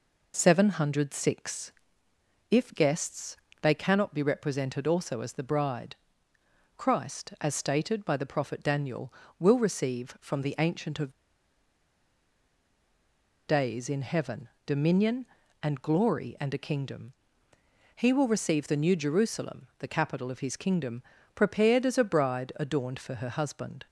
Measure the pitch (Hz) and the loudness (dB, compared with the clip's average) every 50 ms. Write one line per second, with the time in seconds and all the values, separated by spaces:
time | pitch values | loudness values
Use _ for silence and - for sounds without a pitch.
0 | _ _ _ _ _ _ - - - 185 165 175 202 214 175 - 151 143 139 143 | _ _ _ _ _ _ -6 4 6 6 8 8 6 2 4 2 0 0 2 0
1 | 147 139 - - - 156 - - _ - - - - - _ _ _ _ _ _ | -2 -2 -4 -2 0 0 -2 -2 _ -12 -10 -10 -12 -14 _ _ _ _ _ _
2 | _ _ _ _ _ _ _ _ _ _ 208 247 - - - - 156 139 151 - | _ _ _ _ _ _ _ _ _ _ 2 2 2 0 0 2 2 2 2 0
3 | - - - - - - - _ _ _ - _ - 151 151 - - 185 190 196 | -4 -8 -10 -12 -14 -14 -16 _ _ _ -18 _ 2 2 2 2 2 2 2 2
4 | 208 - - 147 143 143 - - - 151 131 139 135 131 - 143 139 151 170 180 | 2 -2 -2 -2 0 0 -2 0 -2 -4 -2 -2 -2 -2 -4 -2 0 0 0 0
5 | 175 - 135 113 120 120 - - 135 120 151 147 143 139 127 113 - - - _ | 0 -4 -6 -6 -6 -8 -8 -10 -4 -2 0 0 0 -2 -4 -6 -10 -14 -18 _
6 | _ _ _ _ _ _ _ _ _ _ _ _ _ _ _ - - 262 240 160 | _ _ _ _ _ _ _ _ _ _ _ _ _ _ _ -4 0 0 0 0
7 | 123 131 - - - - - _ - 151 - - - - 139 151 156 - 220 208 | -2 -8 -12 -12 -14 -16 -10 _ -4 -2 -2 -2 -2 0 0 0 0 -2 -4 -4
8 | 202 - 147 131 139 - - 156 139 - 143 - - 151 143 143 143 135 113 110 | -2 -2 -2 -2 -2 -4 -4 -4 -4 -4 -8 -4 -2 -2 0 0 -2 -4 -6 -8
9 | 127 131 - - - - _ _ 165 190 247 254 233 185 - - 147 131 127 120 | -10 -12 -14 -20 -20 -20 _ _ 4 4 6 6 2 -2 -2 -2 -2 -2 -2 -4
10 | 123 - - - - - 151 139 131 143 - - 156 165 - - - 160 143 151 | -8 -12 -16 -20 -8 -6 -4 -2 -2 -4 0 0 0 0 0 -4 -8 -8 -4 -4
11 | 151 135 _ _ _ _ _ _ _ _ _ _ _ _ _ _ _ _ _ _ | -6 -6 _ _ _ _ _ _ _ _ _ _ _ _ _ _ _ _ _ _
12 | _ _ _ _ _ _ _ _ _ _ _ _ _ _ _ _ _ _ _ _ | _ _ _ _ _ _ _ _ _ _ _ _ _ _ _ _ _ _ _ _
13 | _ _ _ _ _ _ _ _ _ - 151 143 135 120 107 123 123 - 143 139 | _ _ _ _ _ _ _ _ _ 0 2 2 2 0 -4 -6 -6 -4 -4 -4
14 | 131 - - 165 147 - 113 - 120 - _ _ _ - 147 143 147 165 180 190 | -4 -2 -2 -2 -2 -2 -8 -10 -10 -16 _ _ _ -2 0 2 4 4 4 4
15 | 214 220 240 262 240 _ _ _ _ _ _ _ - 151 147 135 - 151 156 170 | 4 2 0 -4 -8 _ _ _ _ _ _ _ -4 -4 -4 -2 -2 0 2 2
16 | 226 233 165 - - 120 - - 147 139 139 135 - - 156 139 139 123 113 110 | 2 2 0 -2 -4 -10 -8 -6 -6 -4 -4 -6 -4 -4 -4 -4 -4 -6 -10 -12
17 | 110 117 - _ _ _ _ _ _ _ _ _ _ _ _ _ _ _ _ - | -14 -18 -20 _ _ _ _ _ _ _ _ _ _ _ _ _ _ _ _ 2
18 | - 247 262 277 277 226 220 196 - - 165 151 143 - 156 147 151 170 190 165 | 2 4 4 4 4 4 2 0 2 2 2 2 2 0 0 2 4 4 2 4
19 | 143 147 147 190 226 226 - - 127 123 - - 131 _ _ _ - - - 165 | 2 2 2 2 2 2 -2 -6 -8 -8 -10 -14 -18 _ _ _ -10 -2 0 0
20 | 160 - - 135 123 127 131 - 143 131 - - - 190 190 175 139 123 117 123 | 0 0 -2 -6 -6 -6 -6 -4 -6 -6 -6 -4 0 0 0 0 0 -4 -6 -10
21 | _ - - - _ _ _ - 214 196 - 208 214 220 240 262 247 262 240 269 | _ -18 -20 -20 _ _ _ 2 2 2 4 4 4 6 6 4 2 2 2 2
22 | 247 196 - 156 139 131 127 127 127 127 - - 151 131 156 143 123 127 131 - | 2 4 4 2 4 2 0 -4 -6 -8 -6 -6 -4 0 0 -2 -2 -2 -8 -8
23 | - - 131 107 127 123 - 160 151 135 - - 127 - 123 131 - _ | -8 -10 -8 -6 -6 -6 -2 -2 -2 -2 -4 -8 -10 -10 -10 -14 -16 _